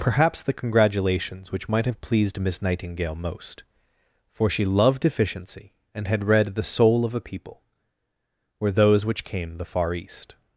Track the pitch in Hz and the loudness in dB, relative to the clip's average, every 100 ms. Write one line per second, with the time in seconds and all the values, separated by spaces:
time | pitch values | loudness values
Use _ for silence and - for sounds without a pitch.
0 | - 107 160 - - - 120 110 107 101 | 0 2 0 0 -6 -4 0 4 4 2
1 | 95 92 - 95 95 - - 110 117 117 | 0 0 -4 -12 -8 -8 -2 0 0 -4
2 | - 113 101 98 95 90 95 90 87 87 | 0 2 2 0 -4 -2 -2 -2 -6 -6
3 | 82 82 85 - - - _ _ _ _ | -6 -4 -8 -8 -16 -20 _ _ _ _
4 | _ _ _ _ 107 - 98 98 117 135 | _ _ _ _ 0 2 2 4 4 4
5 | 160 - 104 92 92 - - _ _ 107 | -2 0 -2 -2 -14 -18 -20 _ _ -10
6 | 98 107 101 107 101 98 - - 113 120 | -2 -2 4 2 2 -4 -6 2 4 4
7 | 117 120 - 95 - - _ _ _ _ | -2 -6 -10 -14 -14 -20 _ _ _ _
8 | _ _ _ _ _ _ 104 98 104 104 | _ _ _ _ _ _ -2 4 4 4
9 | 104 113 - 95 85 82 85 92 85 87 | 2 -6 -6 -8 -8 -10 -6 -4 -2 -4
10 | - - - _ _ | -10 -18 -20 _ _